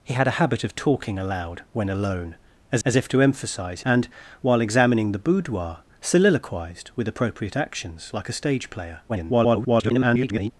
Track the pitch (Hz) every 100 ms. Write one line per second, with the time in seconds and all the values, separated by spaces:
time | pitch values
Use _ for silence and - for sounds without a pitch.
0 | - 127 127 - 160 123 104 - 151 131
1 | - 95 95 95 85 87 - 117 98 98
2 | 101 92 85 - _ _ _ 123 131 123
3 | - 131 135 131 113 - 90 90 131 123
4 | 120 - - - 131 120 113 120 123 117
5 | 107 101 156 190 175 101 85 82 _ _
6 | - 175 202 139 - 90 82 90 - -
7 | 107 - 117 - 101 135 156 - 87 82
8 | - 110 - - 147 131 - - 85 80
9 | - 107 82 120 117 110 117 117 - 123
10 | 127 120 131 - 101